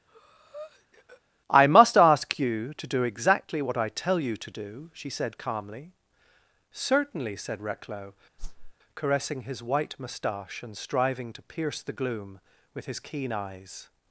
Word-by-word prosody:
"I 140 0 +10
must 230 +10 +9
ask 155 -5 +7
you 120 0 -3
to - - -11
do 130 -3 -1
exactly 155 - +1
what 125 -2 -4
I 110 -2 0
tell 180 - -1
you 125 -8 -3
to - - -12
do," 110 +10 -12
she 140 -3 -10
said 115 -2 -5
calmly. 110 - -8 0.8
"Certainly," 185 - -1
said 105 - -8
Recklow, 100 -1 -9 0.8
caressing 140 -1 -2
his 130 -3 -9
white 140 +5 -3
moustache 100 -6 -7
and 110 -4 -13
striving 125 -2 -2
to - - -16
pierce 160 -3 -6
the - - -10
gloom 105 -7 -6 0.3
with - - -10
his - - -8
keen 135 -5 -7
eyes. 95 -2 -9
125 Hz, 140 wpm, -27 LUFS, 105-145 Hz, 0.8 s, I